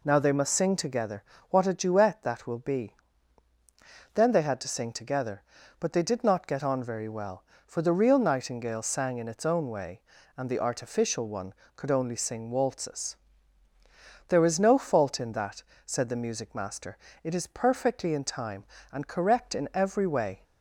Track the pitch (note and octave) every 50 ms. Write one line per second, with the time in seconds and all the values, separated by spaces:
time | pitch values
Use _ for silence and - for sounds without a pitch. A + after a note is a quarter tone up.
0 | _ D3 C#3+ D3 C#3 C#3+ C#3+ C#3+ C#3 - - - F#3+ F#3+ G3 F3+ - C#3+ B2+ B2
1 | A2 G#2 G#2 G2+ _ _ - - _ _ - F#3+ F3+ G3 F3+ F#3 - F3+ F3+ G3
2 | G#3+ G#3+ D#3+ _ - B2+ A#2+ - - - A#2+ A#2+ B2+ C#3 C#3 C3 A2 G2 _ _
3 | _ _ _ _ _ _ _ _ _ _ _ _ _ _ _ _ - - - -
4 | - _ _ G#3 A3 B3 A3+ F3+ D3+ D3+ C3 - - - - - A#2+ A#2 A2+ -
5 | A#2 A#2+ C#3 C#3 B2+ A2 G2 - _ _ _ - - - _ _ - D#3+ - F3
6 | E3+ - A#3+ A#3+ - A3 F#3+ F3+ - - C#3+ C3+ D3 C3+ C3+ C3 A#2+ A#2+ A2+ A2
7 | A2 A2 G#2+ A2 G2+ G2 F#2 F#2 _ _ _ _ _ _ - E3+ D#3 F3 E3+ F#3
8 | A3 B3 C4+ C#4 A#3 E3+ C#3 C3 - - B2+ A#2 A#2 A#2 A2+ A2+ A2 - - D3
9 | C3+ C3 B2 A#2+ A2+ A2+ A2+ - - D#3+ E3+ E3+ D#3 B2 A2 G2+ F#2 E2 F#2 -
10 | _ _ - - - _ _ - C3 B2 B2 - - A#2+ A#2 - B2 - - -
11 | D#3 - - - A#2+ G#2+ G#2 G2 F#2 F#2 - _ _ _ _ - - C#3 C#3+ C3
12 | B2+ A#2+ A#2 - - - B2 A2+ A2+ A#2 A#2+ C3 C3+ C3 - - - - - -
13 | - - - _ _ _ _ _ _ _ _ _ _ _ _ _ _ _ _ -
14 | - - - - _ _ F3+ E3+ E3 E3+ D#3+ E3 G3+ A3 B3+ C4+ - - - E3+
15 | D3 C3+ - - B2+ A#2 G#2+ A#2 G#2 G2+ - - _ _ - _ _ - - -
16 | B2+ A#2 B2 A#2+ A#2+ A#2 A2+ A2 A2+ _ - A2+ G2 G2+ - - - F2+ - _
17 | - - - _ _ E3 E3+ F3+ - - _ - - B3+ C4 - - B3+ A3+ -
18 | - F3 D#3 C#3+ C3+ - - - A#2+ A2 G2+ G2 G2 _ - - - _ - C3+
19 | C#3+ - - F3+ F3 G3 A#3+ A#3+ - _ - - C#3+ - - F#3 F#3+ G3 - G#3
20 | G3 F3+ D3 B2+ A2 G2 F#2+ - _ _ _ _